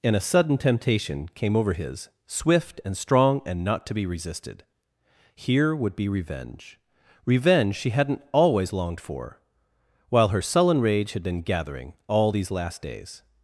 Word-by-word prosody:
And 115 -3 +3
a 100 - 0
sudden 160 - +3
temptation 110 - 0
came 105 +4 -2
over 110 -4 +2
his, - - -9 0.2
swift 170 +1 0
and 95 -1 -6
strong 135 +3 +4
and 85 0 -5
not 105 +4 -2
to - - -6
be 105 -2 -3
resisted. 85 -2 -9 0.7
Here 150 +5 +1
would 110 -10 -3
be 100 -2 -3
revenge 70 -11 -8 0.5
revenge 125 - +4
she 130 - -3
hadn't 140 +2 0
always 125 - +3
longed 85 -3 -5
for! - - -12 0.7
while 115 -3 +5
her 100 -1 -1
sullen 175 - +3
rage 105 -2 0
had 95 - -6
been 90 -1 -4
gathering 75 -7 -5
all 105 +1 +3
these 100 -3 -3
last 90 -3 -6
days. - - -12
105 Hz, 160 wpm, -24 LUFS, 90-130 Hz, 0.7 s, while